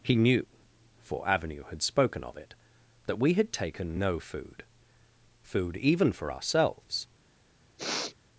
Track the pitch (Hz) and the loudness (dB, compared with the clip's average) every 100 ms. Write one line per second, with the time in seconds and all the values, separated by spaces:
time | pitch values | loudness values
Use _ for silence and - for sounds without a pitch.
0 | - 120 117 123 - _ _ _ _ _ | 4 6 6 4 0 _ _ _ _ _
1 | - 90 95 95 82 73 - 78 - - | -8 -4 0 0 0 -10 -12 -6 0 2
2 | 127 - 62 73 78 - _ _ _ _ | 2 0 -10 -14 -18 -20 _ _ _ _
3 | - 101 139 180 220 - 87 - 87 85 | -6 2 2 4 0 -2 -6 -4 -4 0
4 | 98 82 - 71 - - - _ _ _ | 0 -2 -6 -10 -12 -18 -20 _ _ _
5 | _ _ _ _ - 104 90 82 139 170 | _ _ _ _ -4 -4 -2 0 2 4
6 | 156 - 76 65 - 160 139 - _ - | 2 2 -6 -6 -2 2 0 -2 _ -10
7 | - _ _ _ _ _ _ - - - | -10 _ _ _ _ _ _ -10 -6 -4
8 | - - _ | -6 -12 _